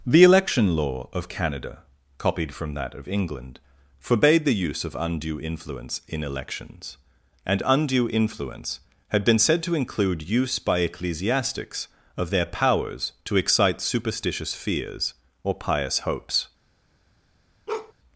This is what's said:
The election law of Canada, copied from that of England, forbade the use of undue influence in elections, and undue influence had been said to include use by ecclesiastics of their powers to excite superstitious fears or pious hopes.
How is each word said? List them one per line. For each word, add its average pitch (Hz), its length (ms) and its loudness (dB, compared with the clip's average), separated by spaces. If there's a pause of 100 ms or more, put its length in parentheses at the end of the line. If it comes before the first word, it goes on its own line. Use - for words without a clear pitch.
The 151 200 8
election 180 520 6
law 67 380 -2
of 90 160 -4
Canada, 71 540 -6 (340)
copied 82 380 0
from 76 180 -6
that 67 220 -6
of 69 120 -12
England, 76 520 -4 (400)
forbade 147 460 4
the 135 100 4
use 85 280 -2
of 80 120 -6
undue 78 440 -2
influence 71 680 -8
in 76 160 -4
elections, - 720 -8 (480)
and 98 180 0
undue 131 460 2
influence 87 680 -2 (300)
had 104 140 0
been 220 140 6
said 175 240 2
to 170 140 -2
include 95 520 -2
use 120 300 -2
by 90 220 0
ecclesiastics 90 1080 -4 (300)
of 87 140 -2
their 87 160 2
powers 82 640 -2 (140)
to 101 120 0
excite 95 420 2
superstitious - 760 -4
fears 57 580 -4 (300)
or 95 100 -2
pious 73 460 -2
hopes. - 480 -4 (1700)